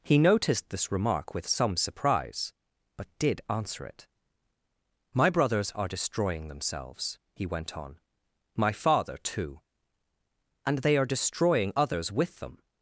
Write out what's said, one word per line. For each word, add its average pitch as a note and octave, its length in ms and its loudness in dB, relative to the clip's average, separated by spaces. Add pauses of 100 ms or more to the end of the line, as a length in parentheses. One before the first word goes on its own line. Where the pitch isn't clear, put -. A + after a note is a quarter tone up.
He D3 140 4
noticed D#3+ 520 4
this - 220 -4
remark G2 420 0
with F2 140 -4
some G#2 300 0
surprise, F2+ 760 -2 (440)
but - 100 -8 (120)
did C#3+ 300 2
answer G#2+ 360 -4
it. - 220 -16 (1040)
"My C3 160 4
brothers A#2+ 440 2
are G2+ 140 -2
destroying F#2 600 -2
themselves," C#2+ 720 -8 (140)
he G2 120 -6
went E2 300 -6
on, C#2+ 240 -12 (560)
"my A2 160 2
father, A#2 460 0
too. D2 420 -6 (1040)
And C#3 140 0
they D3 180 4
are C3+ 80 4
destroying B2+ 720 0
others F2+ 360 0
with C#3+ 280 -2
them. - 220 -12 (200)